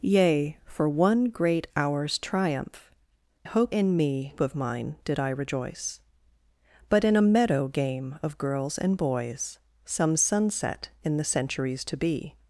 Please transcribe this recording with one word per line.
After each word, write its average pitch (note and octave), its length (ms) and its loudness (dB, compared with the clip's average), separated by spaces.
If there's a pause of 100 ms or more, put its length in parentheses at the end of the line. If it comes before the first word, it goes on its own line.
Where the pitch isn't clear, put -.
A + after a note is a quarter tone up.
Yea, E3 640 2
for - 240 -2
one G3 360 2
great E3+ 500 0
hour's C#3+ 420 -2
triumph, - 760 -4 (500)
hope A#3 320 0
in F#3+ 260 2
me C#3 440 0
Of C#3 160 0
mine A#2+ 480 -6
did D3 160 -2
I C3+ 120 -2
rejoice, C3+ 680 -8 (880)
But G#3 140 6
in G#3+ 140 6
a G#3+ 40 6
meadow G#3 460 4
game C3+ 560 -4
of D3 140 -4
girls C#3 400 -4
and F#3+ 200 0
boys B2 600 -4 (260)
Some D#3+ 300 2
sunset - 760 0 (140)
in D3+ 140 0
the D3+ 80 -2
centuries C3 600 -2
to - 120 -6
be. D#3 380 -4 (140)